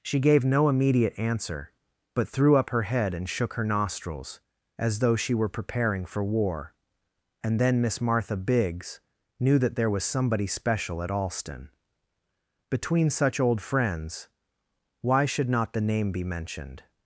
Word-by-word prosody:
She 140 - 0
gave 150 0 +6
no 135 +3 +4
immediate 130 -4 +3
answer, 105 -9 -4 0.4
but - - 0
threw 145 +2 +5
up 130 -2 +2
her 120 -2 +1
head 110 -3 -1
and 90 +2 -6
shook 120 - -2
her 115 - -3
nostrils, 90 -9 -4 0.4
as 115 -2 -1
though 120 -2 +3
she 120 +3 -1
were 110 -2 +1
preparing 110 -2 -2
for 100 +3 -4
war; 100 -7 -2 0.7
and 110 +1 0
then 125 -1 +3
Miss 115 -2 -1
Martha 115 -3 0
Biggs 95 -3 -1 0.4
knew 135 +3 +4
that 125 -2 0
there 115 -3 +1
was 100 -2 -1
somebody 115 -6 0
special 95 -4 -2
at 90 - -5
Alston. 95 -9 -5 1.0
Between 165 -2 +1
such 140 -1 +1
old 120 -5 +2
friends 100 - -2 0.7
why 130 +3 +3
should 140 -2 -1
not 115 -3 0
the 110 - -1
name 110 -1 0
be 90 0 -4
mentioned? 80 -6 -8
115 Hz, 160 wpm, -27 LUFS, 95-125 Hz, 1.0 s, gave